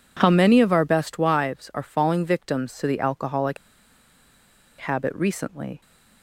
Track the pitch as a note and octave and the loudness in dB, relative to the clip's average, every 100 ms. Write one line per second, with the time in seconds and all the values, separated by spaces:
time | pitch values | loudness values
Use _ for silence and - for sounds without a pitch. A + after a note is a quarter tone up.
0 | _ - F#3 F3 F#3+ A#3+ G#3+ F3 D#3 D#3+ | _ 0 4 6 6 6 4 2 2 0
1 | D#3 - D#3+ D#3 C#3 C3 - - - - | -2 -2 0 0 -2 -8 -10 -10 -6 -2
2 | D#3 F3 E3+ F3 - C3+ C3 - C#3+ C#3 | 0 0 -2 -4 -2 -6 -6 -6 -4 -2
3 | C3+ C3+ C3+ C#3 C#3 C#3 _ _ _ _ | -4 -4 -6 -4 -4 -6 _ _ _ _
4 | _ _ _ _ _ _ _ - - C3+ | _ _ _ _ _ _ _ -14 -6 -4
5 | - - G3 - - C#3+ C#3 C3 _ _ | -4 -4 -4 -4 -10 -10 -12 -12 _ _
6 | _ _ | _ _